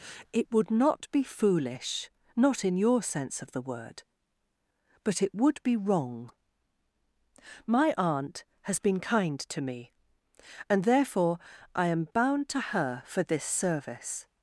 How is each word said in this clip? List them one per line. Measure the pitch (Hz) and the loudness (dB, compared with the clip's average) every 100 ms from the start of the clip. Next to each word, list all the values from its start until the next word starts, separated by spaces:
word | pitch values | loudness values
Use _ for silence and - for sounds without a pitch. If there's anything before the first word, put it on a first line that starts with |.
| - - - | -18 -20 -4
It | 226 - | -4 0
would | 220 - | 0 2
not | 220 277 - - | 2 2 0 -2
be | 285 | -2
foolish, | 262 - 208 175 127 127 - - - _ _ | -2 0 2 2 0 -6 -8 -8 -10 _ _
not | - 269 254 | 2 2 2
in | 190 180 | 0 2
your | 220 247 | 2 2
sense | - 156 135 - | 0 -6 -6 -8
of | 139 | -8
the | 131 | -8
word, | 131 117 113 110 _ _ _ _ _ _ _ _ _ _ | -6 -10 -12 -18 _ _ _ _ _ _ _ _ _ _
but | - 165 | -4 0
it | 196 | -2
would | 190 277 294 | 4 2 2
be | 254 | 0
wrong. | 233 196 185 127 117 120 _ _ _ _ _ _ _ _ _ _ _ - - - | 0 2 0 0 -8 -14 _ _ _ _ _ _ _ _ _ _ _ -20 -14 0
My | 233 311 - | 4 4 2
aunt | 175 139 139 - - _ | 0 0 -4 -12 -20 _
has | - 190 | -6 0
been | 208 190 | 0 0
kind | - 233 175 139 | 0 0 0 -4
to | - - | -8 -6
me, | 135 123 120 _ _ _ _ _ - - - | -6 -8 -16 _ _ _ _ _ -20 -20 0
and | 202 | 2
therefore | 196 262 269 202 170 170 - - - | 4 4 2 2 0 0 -8 -20 -10
I | - 175 | -2 0
am | 165 156 | 0 0
bound | 226 254 285 285 | 0 0 0 -2
to | 269 | -6
her | - 196 135 123 | -2 -2 -2 -4
for | - - | -6 -4
this | 170 156 | -2 -2
service. | - - 185 156 - 120 - - - _ | -2 -2 0 -2 -6 -12 -12 -12 -14 _